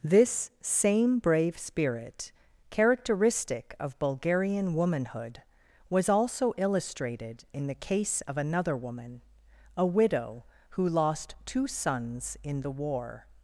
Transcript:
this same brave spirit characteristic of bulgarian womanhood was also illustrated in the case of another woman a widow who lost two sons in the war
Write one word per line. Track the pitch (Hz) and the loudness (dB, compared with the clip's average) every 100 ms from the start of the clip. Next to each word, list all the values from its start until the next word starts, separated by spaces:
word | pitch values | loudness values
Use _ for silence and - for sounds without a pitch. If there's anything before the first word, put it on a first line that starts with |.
this | 156 196 247 - - _ | 6 6 6 2 -8 _
same | - - 208 214 240 254 | -2 2 4 4 4 2
brave | 175 160 165 - | 4 4 2 -2
spirit | - - 147 117 117 - - _ _ _ - | -8 -2 0 -2 -10 -14 -16 _ _ _ -6
characteristic | - 220 247 - 196 220 - - 120 - - | 2 4 4 0 4 4 2 -4 -6 -8 -8
of | 143 - | -8 -2
bulgarian | 143 135 165 180 196 202 190 | -2 0 0 2 0 0 0
womanhood | 160 175 156 123 113 117 120 _ _ _ _ _ | 0 2 0 -4 -8 -10 -14 _ _ _ _ _
was | 185 185 | 0 4
also | 202 240 - 247 - | 2 2 0 -2 0
illustrated | 196 196 - - 127 117 113 117 - | 0 0 -2 -6 -6 -6 -10 -14 -12
in | 139 139 | -6 -6
the | |
case | 135 - 196 208 - | -6 -2 0 0 -4
of | - 143 | -4 -4
another | 147 170 170 135 | 0 0 0 -2
woman | 123 120 120 120 - - _ - - - | -4 -10 -12 -16 -20 -20 _ -20 -12 -2
a | 180 | 2
widow | 185 220 147 117 117 - _ _ | 4 4 2 -4 -14 -18 _ _
who | - 180 | -2 2
lost | 165 156 156 - - | 4 2 0 -8 -16
two | - 254 269 | -6 -4 -4
sons | - - 127 117 123 - - | -2 -2 -2 -4 -8 -10 -10
in | 147 139 | -6 -4
the | 139 | -4
war | 135 147 131 120 113 - - | -4 -4 -4 -6 -14 -18 -20